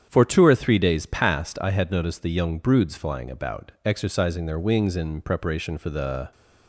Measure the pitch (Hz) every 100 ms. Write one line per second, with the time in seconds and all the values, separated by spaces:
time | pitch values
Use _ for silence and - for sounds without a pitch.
0 | _ 160 - - 170 127 - 104 90 80
1 | - - 117 73 80 - 95 98 87 92
2 | 85 - 85 85 85 80 123 131 82 -
3 | 80 67 62 65 67 52 - _ 104 104
4 | 98 - 87 85 80 80 101 113 101 87
5 | 80 78 - 87 90 78 - 78 82 73
6 | 67 65 67 _ _ _